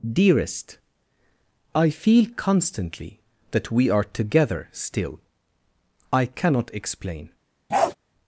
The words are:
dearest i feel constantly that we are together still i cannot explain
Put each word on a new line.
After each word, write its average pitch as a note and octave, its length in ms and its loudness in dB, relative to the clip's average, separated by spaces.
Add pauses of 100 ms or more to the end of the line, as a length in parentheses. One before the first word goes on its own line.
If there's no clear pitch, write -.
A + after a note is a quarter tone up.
dearest B2+ 760 0 (960)
i D#3+ 160 4
feel A3 340 4 (100)
constantly F#2+ 840 -2 (320)
that G#2+ 180 -2
we B2 220 2
are G#2 140 2
together G#2+ 680 -4
still D#2 480 -8 (920)
i C3 140 0
cannot C3 480 -2
explain F2 560 -10 (960)